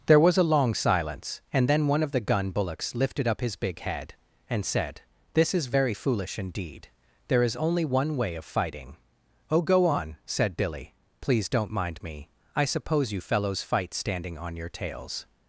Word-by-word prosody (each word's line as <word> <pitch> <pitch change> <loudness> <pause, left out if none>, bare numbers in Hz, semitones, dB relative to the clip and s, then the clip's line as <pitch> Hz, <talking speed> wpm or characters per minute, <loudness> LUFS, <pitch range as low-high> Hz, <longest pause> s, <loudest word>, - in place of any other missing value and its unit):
There 155 -1 +11
was 175 +4 +6
a 185 - +7
long 145 -8 +4
silence, - - 0
and 130 -2 +4
then 150 0 +4
one 145 +2 +3
of 155 -2 0
the 130 - +2
gun 100 -3 0
bullocks 95 +1 -3
lifted 135 +1 0
up 110 - 0
his 120 -5 -2
big 90 -4 -4
head - - -5 0.3
and - - -1
said, - - -1 0.3
"This 160 +2 +5
is 140 -8 +1
very 135 -4 +3
foolish 105 -3 -2
indeed. 90 -5 -7 0.4
There 125 -1 +4
is 120 -2 +1
only 165 +2 +1
one 140 +1 +1
way 115 -10 -1
of 80 - -9
fighting." - - -4 0.6
"Oh, 160 +2 +5
go 185 +2 +5
on," 80 - 0
said - - 0
Billy. - - -4 0.3
"Please 110 -8 +1
don't 110 -4 0
mind 85 -3 -5
me. 75 -1 -11 0.3
I 145 - +4
suppose 145 -2 0
you 100 - -3
fellows 100 +1 0
fight 90 -1 -1
standing 90 -4 -3
on 85 +1 -7
your 85 0 -7
tails?" 65 -6 -7
120 Hz, 190 wpm, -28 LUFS, 95-145 Hz, 0.6 s, There